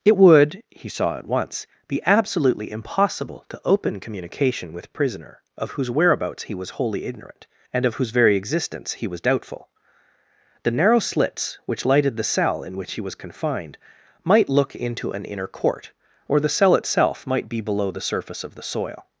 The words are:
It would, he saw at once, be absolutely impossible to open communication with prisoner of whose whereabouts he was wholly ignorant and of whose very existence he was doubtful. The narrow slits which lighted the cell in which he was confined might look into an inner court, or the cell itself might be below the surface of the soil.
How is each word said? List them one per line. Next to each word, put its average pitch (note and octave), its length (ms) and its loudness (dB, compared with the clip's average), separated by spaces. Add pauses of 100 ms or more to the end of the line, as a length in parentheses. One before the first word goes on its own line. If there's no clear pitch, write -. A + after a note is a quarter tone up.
It G#3 140 6
would, E3 540 8
he - 180 -12
saw E2 280 -2
at A1+ 100 -12
once, - 400 -4 (200)
be - 200 -4
absolutely E3+ 640 2
impossible G#2+ 800 -4
to - 140 -14
open C3 360 0
communication F#2+ 760 -4
with F2 200 -12
prisoner G#2 480 -4 (160)
of A2+ 140 -4
whose B2 200 -4
whereabouts B2 520 0
he G#2+ 120 -8
was F2+ 160 -8
wholly G#2 340 -4
ignorant - 400 -12 (260)
and B2+ 140 0
of A#2+ 100 0
whose A#2+ 140 -2
very A2+ 260 6
existence G#2 580 -4
he - 140 -6
was F2 140 -6
doubtful. - 480 -2 (960)
The A#2 80 0
narrow F#3+ 280 4
slits - 680 -2
which - 180 -6
lighted C#3 320 4
the A2 60 -4
cell G2+ 400 -2
in F#2 140 -8
which F#2+ 160 -8
he - 80 -6
was F#2+ 140 -6
confined F#2 600 -6 (460)
might G#3 260 2
look C#3 260 2
into - 360 -4
an G2+ 140 -8
inner F#2+ 220 -6
court, - 440 -4 (360)
or D3 120 2
the C3+ 100 0
cell F#3+ 260 4
itself - 520 0
might C3 220 -2
be A2+ 120 -2
below G2+ 300 -2
the F#2 100 -8
surface - 420 -6
of D#2+ 120 -12
the - 80 -14
soil. - 420 -6 (140)